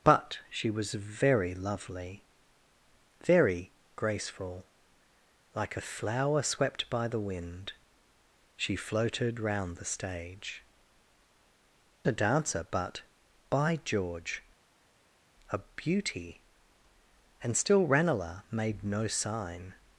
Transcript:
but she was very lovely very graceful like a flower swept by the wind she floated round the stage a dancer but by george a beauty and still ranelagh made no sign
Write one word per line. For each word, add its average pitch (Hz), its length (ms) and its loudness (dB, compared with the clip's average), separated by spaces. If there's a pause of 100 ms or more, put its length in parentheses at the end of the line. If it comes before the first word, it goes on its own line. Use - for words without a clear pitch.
but - 360 6 (100)
she - 200 -2
was 107 240 -2
very 104 600 2
lovely 92 680 -6 (1000)
very 101 480 4 (240)
graceful 95 720 -4 (880)
like 107 240 -4
a - 100 -8
flower 135 540 0
swept - 480 -2
by 117 180 -2
the 117 140 -2
wind 90 540 -8 (840)
she - 200 -2
floated 117 640 0
round 101 380 -2
the - 80 -14
stage 90 800 -8 (1400)
a 139 60 6
dancer 110 540 2
but - 360 -4 (480)
by 151 260 4
george 87 640 -4 (1080)
a 101 100 -2 (180)
beauty 120 640 -4 (1000)
and 117 140 -2
still 196 320 6
ranelagh 120 640 2
made 110 320 -2
no 101 240 0
sign 92 680 -4 (220)